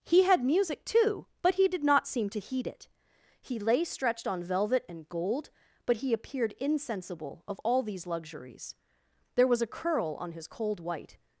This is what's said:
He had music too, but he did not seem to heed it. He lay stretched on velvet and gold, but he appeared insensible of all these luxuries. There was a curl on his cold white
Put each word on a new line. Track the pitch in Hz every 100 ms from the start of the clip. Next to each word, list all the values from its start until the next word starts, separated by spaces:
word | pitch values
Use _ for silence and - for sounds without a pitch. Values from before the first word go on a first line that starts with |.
He | - 349
had | 370 359
music | 254 349 370 311
too, | - 453 294 127 - _
but | 359
he | 381 381
did | 339
not | 285 285 -
seem | 247 202
to | 208
heed | - 262 170
it. | - - _ _ _ _ _
He | - 233
lay | 202 254
stretched | 339 - 254 220 233
on | 180
velvet | 175 185 208 247 -
and | 165 156
gold, | 170 180 269 - _ _ _
but | - 240
he | 269
appeared | 220 - 269 220 -
insensible | 277 302 - 202 - 170 147 156 -
of | 196
all | 226 262
these | 214 190 175
luxuries. | 170 160 160 127 - - - _ _ _ _ _
There | - 254
was | 233
a | 226
curl | - 339 302 160 147
on | 175
his | 165 -
cold | - 214 196
white | 170 160 - - _ _